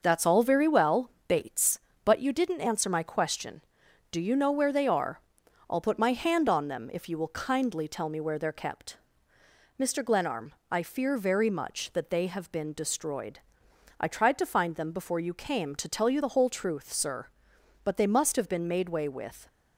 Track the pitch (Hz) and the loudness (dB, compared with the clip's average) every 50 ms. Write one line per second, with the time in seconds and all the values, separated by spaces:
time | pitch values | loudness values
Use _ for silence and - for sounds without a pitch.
0 | - 180 165 - - 170 175 214 233 247 269 277 302 320 302 220 160 151 160 240 | 4 4 2 4 4 6 6 6 6 6 4 4 4 6 6 6 6 6 4 2
1 | 254 - _ _ _ _ 180 156 - 330 _ - - - - - _ _ _ _ | 0 -4 _ _ _ _ 0 0 0 -4 _ 0 0 0 0 -2 _ _ _ _
2 | _ 202 220 - 240 277 240 311 359 370 359 311 - 240 220 208 - 196 185 165 | _ 4 4 4 2 -2 0 0 0 0 -2 -2 -2 -2 0 0 0 0 0 -2
3 | 165 - - - 170 - - - - 113 - - _ _ _ _ _ _ _ _ | -2 -2 0 0 0 0 -2 -6 -8 -12 -12 -16 _ _ _ _ _ _ _ _
4 | _ _ - 165 170 202 254 277 285 277 285 285 294 285 269 285 277 254 175 143 | _ _ -6 -4 0 0 2 2 2 2 2 2 2 2 2 2 2 2 2 0
5 | - - - - _ _ _ _ _ _ _ _ - - - 170 - 214 208 - | 0 -4 -6 -10 _ _ _ _ _ _ _ _ -8 -4 -4 -2 0 0 2 2
6 | 220 240 254 240 - 330 330 339 311 240 180 151 147 147 135 117 113 135 - 175 | 2 2 2 0 0 0 2 2 2 2 2 0 0 -4 -8 -8 -8 -8 -10 -10
7 | - - 165 156 160 156 - - - - 254 262 262 240 170 160 156 151 - - | -6 -6 -4 -4 -4 -6 -6 -8 -2 0 0 0 0 0 -2 -4 -6 -6 -4 -6
8 | 170 156 156 156 151 160 151 151 165 156 151 - - 147 - _ - - - _ | -4 -4 -4 -4 -4 -4 -4 -2 -4 -4 -6 -4 -8 -8 -8 _ -16 -18 -18 _
9 | _ _ _ _ _ _ _ _ _ _ _ _ _ _ _ - 269 254 - 294 | _ _ _ _ _ _ _ _ _ _ _ _ _ _ _ -4 -2 -2 -2 -4
10 | 240 240 220 190 175 156 120 113 110 147 - _ _ _ 170 175 165 - - - | 0 2 2 2 2 0 -4 -4 -8 -12 -18 _ _ _ -2 -2 -2 -4 -4 -2
11 | 254 269 285 247 190 190 185 202 226 226 196 156 - - _ - - - _ 180 | -2 0 0 0 2 2 2 4 2 2 0 -2 -6 -6 _ -10 -10 -4 _ -4
12 | 151 _ 180 170 180 185 175 202 175 - - 160 151 156 151 - 156 - - - | -2 _ -2 -2 -2 -2 -4 -8 -10 -6 -6 -6 -6 -6 -6 -6 -4 -4 -4 -4
13 | - 156 143 131 104 104 - - _ _ _ _ _ _ _ _ _ - - _ | -4 -6 -6 -6 -8 -10 -14 -16 _ _ _ _ _ _ _ _ _ -20 -6 _
14 | - 160 - - 220 240 - - 359 - - 208 175 170 160 - 160 160 165 190 | -4 -4 0 4 4 4 4 2 -2 0 2 0 0 0 -2 -4 -6 -6 -6 -8
15 | - - 175 170 170 175 175 - - - 285 226 165 139 143 - - 165 - - | -6 -4 -4 -2 -2 -4 -6 -6 -6 -4 -4 -2 -2 -4 -6 -8 -8 -8 -2 0
16 | 214 240 262 294 285 262 - 262 254 247 - - - 185 160 139 - - - - | 2 2 2 2 -2 2 4 4 4 4 2 -4 -4 -4 -4 -6 -8 -8 -6 -4
17 | - 147 131 117 - - _ _ _ _ _ _ _ _ _ _ _ 202 190 - | -4 -4 -4 -8 -10 -14 _ _ _ _ _ _ _ _ _ _ _ -4 0 2
18 | 208 196 208 262 302 - - 269 202 - 185 170 170 170 175 180 190 175 165 156 | 2 4 4 4 4 4 0 0 -2 -2 -2 -4 -2 -2 -2 -2 -2 -2 -2 -2
19 | 151 147 131 127 107 101 - - - _ _ _ _ _ _ | -2 -4 -6 -8 -10 -12 -14 -16 -20 _ _ _ _ _ _